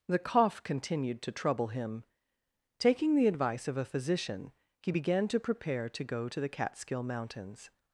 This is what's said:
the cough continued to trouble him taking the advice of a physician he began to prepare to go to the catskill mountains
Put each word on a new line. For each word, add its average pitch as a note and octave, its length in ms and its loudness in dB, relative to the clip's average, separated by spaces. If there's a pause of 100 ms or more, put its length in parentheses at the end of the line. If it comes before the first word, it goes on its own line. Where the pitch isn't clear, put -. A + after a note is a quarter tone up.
the F3+ 120 2
cough - 440 4
continued C3+ 600 -2
to - 80 -4
trouble B2+ 360 0
him A2+ 360 -6 (760)
taking D4 360 4
the C4 120 6
advice C3 400 0
of C3 100 -2
a C3 80 0
physician B2+ 720 -2 (280)
he F#3 100 -2
began F3 400 2
to A3+ 120 2
prepare C3 480 -2
to - 160 -8
go A#2+ 240 -4
to C#3 140 -4
the C#3+ 80 -2
catskill - 540 -4
mountains A2+ 680 -8 (220)